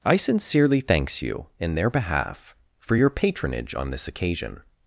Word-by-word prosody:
I 175 - +4
sincerely 150 -9 +5
thanks 75 - +1
you, - - -7
in 85 -1 -4
their 105 +9 0
behalf, 85 - -4 0.2
for 115 - -1
your 135 +4 +4
patronage 65 - -4
on 65 +2 -6
this 65 - +1
occasion. 85 -2 -6
110 Hz, 160 wpm, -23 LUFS, -, 0.2 s, sincerely